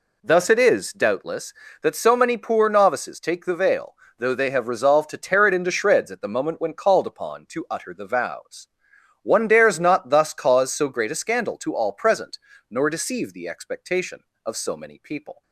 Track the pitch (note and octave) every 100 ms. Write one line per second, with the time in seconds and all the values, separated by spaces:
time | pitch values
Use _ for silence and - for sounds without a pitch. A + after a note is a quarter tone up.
0 | _ _ G3+ E3+ F3 A3+ B3 A2+ F2+ -
1 | A#2 G2 E2 G#2+ - - - - D#3 -
2 | A3+ B3 B3 A#3 - A3+ G#3+ G#3 G3 C#3
3 | - D3 - F3 - E3+ F#3 G2 - _
4 | _ _ B2 B2 C3+ C3 A#2 A2+ C#3 D3
5 | D3+ C#3+ - G3 G#3 F3+ F3+ - G3+ C#3+
6 | G2+ F#2+ G2+ A2+ D3+ D#3+ E3 D3+ G3+ F#3
7 | A2 - E2 D2+ D2+ E3 - G#2 F#2+ F2+
8 | G2 B2 G#2 C#2 _ - - _ _ _
9 | _ _ G#2 F#3+ A3 A3 A3+ D#3+ F3 F#3
10 | B2+ D3 D#3 - C#3 B2+ C3 - C#3+ B2
11 | A2 D#3+ - A#3+ F3 D#2 D#3+ - G#2+ -
12 | A3 E3+ F#2 - _ - _ A2+ D3+ D#3+
13 | - B3+ B2 F2+ E2+ E2 - F#2 - F3+
14 | F3 - _ _ - A2 - D#2+ D2 D2
15 | _ D3 - - _